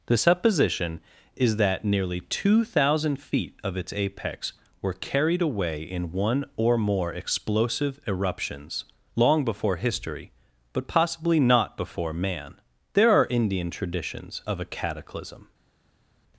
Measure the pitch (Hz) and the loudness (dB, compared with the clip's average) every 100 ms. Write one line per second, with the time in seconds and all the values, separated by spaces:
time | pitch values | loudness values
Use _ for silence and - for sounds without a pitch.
0 | - 120 - 180 226 180 101 - 87 82 | 0 2 4 4 2 2 0 0 -4 -6
1 | _ - _ - 123 107 101 95 107 101 | _ -20 _ -2 0 2 0 2 0 0
2 | 92 90 - - 196 220 220 156 139 151 | 0 -4 -6 -2 2 2 2 2 2 2
3 | 151 139 - 135 85 - 98 90 85 104 | 0 -4 -2 -2 -2 -4 -4 -4 -4 -2
4 | 98 - - 76 - _ _ _ 98 90 | -2 -2 -8 -6 -10 _ _ _ -6 -4
5 | - 139 160 175 165 104 85 78 80 90 | -2 0 0 0 0 0 -2 -2 -4 -4
6 | 87 92 104 131 - - 113 120 104 98 | -4 -2 0 0 -4 -2 0 2 2 0
7 | 87 85 - - - 107 117 - 143 131 | -2 -4 -6 -6 0 0 0 0 -4 -4
8 | - 92 95 - - 71 73 - - _ | -4 -2 -2 -2 -8 -8 -10 -12 -12 _
9 | _ - 123 156 123 101 104 87 117 - | _ 2 4 4 0 0 -2 0 -2 -2
10 | 82 76 92 _ _ _ _ 131 127 170 | -6 -8 -12 _ _ _ _ -6 0 0
11 | 165 - 165 165 123 123 87 - 90 - | 0 -2 2 4 6 6 4 -4 -6 -4
12 | 82 82 95 82 71 - _ _ _ - | -4 -2 -2 -4 -8 -16 _ _ _ 2
13 | 233 180 127 120 110 95 85 - 90 87 | 6 6 4 2 2 0 -2 -2 -2 -2
14 | - 82 - - - 90 87 - 85 80 | -4 -10 -12 -10 -6 -4 -4 -4 -4 -4
15 | - 85 - - - _ _ _ _ _ | -8 -10 -10 -16 -20 _ _ _ _ _
16 | _ _ _ | _ _ _